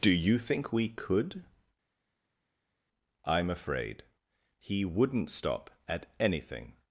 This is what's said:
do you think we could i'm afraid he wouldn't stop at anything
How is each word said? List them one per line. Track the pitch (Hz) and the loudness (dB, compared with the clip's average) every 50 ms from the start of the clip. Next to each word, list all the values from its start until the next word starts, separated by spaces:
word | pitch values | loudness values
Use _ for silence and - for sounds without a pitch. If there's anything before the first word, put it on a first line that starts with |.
do | - 104 | 6 6
you | 90 85 82 95 117 120 | 4 6 4 4 2 2
think | - - 139 - 143 - - | 2 -2 -2 -2 -2 -2 -2
we | 113 113 110 | -2 -2 -2
could | 113 - - - 92 101 131 185 - 185 - - _ _ _ _ _ _ _ _ _ _ _ _ _ _ _ _ _ _ _ _ _ _ _ _ _ _ _ _ _ _ _ _ _ _ _ | -6 -10 -2 0 2 2 2 -2 -8 -14 -16 -18 _ _ _ _ _ _ _ _ _ _ _ _ _ _ _ _ _ _ _ _ _ _ _ _ _ _ _ _ _ _ _ _ _ _ _
i'm | 71 80 87 87 90 | 0 2 2 2 0
afraid | 87 82 - - 69 64 58 53 53 - - _ _ _ _ _ _ _ _ _ _ _ | -2 -4 -4 -4 -4 -4 -4 -6 -10 -14 -18 _ _ _ _ _ _ _ _ _ _ _
he | _ - 101 98 98 | _ -4 -2 -2 -2
wouldn't | 90 82 98 131 131 135 117 82 - | 0 2 2 2 2 2 -2 -2 -2
stop | - - - 78 60 - - - - _ _ | -4 -2 0 -2 -2 -2 -6 -14 -20 _ _
at | - 82 85 - _ _ _ | -6 -6 -6 -6 _ _ _
anything | 120 104 87 73 - - 67 57 57 58 - _ _ _ | 0 2 2 0 -4 -8 -12 -12 -12 -14 -20 _ _ _